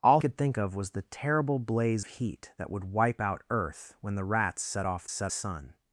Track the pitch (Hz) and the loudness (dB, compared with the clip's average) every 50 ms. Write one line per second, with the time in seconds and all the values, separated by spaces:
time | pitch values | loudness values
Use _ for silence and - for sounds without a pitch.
0 | - 127 139 156 151 139 - - 143 139 131 113 104 95 95 98 98 92 - 98 | 8 8 6 8 6 2 0 0 0 0 2 0 0 0 -2 -4 -6 -4 -6 -8
1 | - _ - - - 143 151 156 147 143 143 127 120 110 113 117 117 117 113 107 | -8 _ -12 -6 -2 0 2 2 2 2 0 -2 0 0 2 2 4 2 2 0
2 | 98 - - - 127 107 - - - - _ - - - - 101 95 95 98 107 | -2 -6 -6 -4 -4 -4 -4 -8 -16 -20 _ -10 -8 -6 -6 -6 -6 -2 2 4
3 | 113 120 117 - 110 101 95 - - _ 117 113 90 76 76 - - - - _ | 4 4 4 0 -2 -2 -2 -4 -4 _ 0 0 0 -2 -6 -12 -18 -20 -18 _
4 | - 104 101 101 95 95 107 113 107 90 - - - - - 101 98 95 92 90 | -6 -4 -2 -2 0 0 2 2 2 2 0 -4 -8 -4 -4 -2 0 0 -2 -2
5 | - - - - 101 95 - - - 101 87 76 69 64 - _ _ _ | -6 -10 -6 -4 -4 -4 -4 -4 -6 -6 -6 -6 -10 -14 -20 _ _ _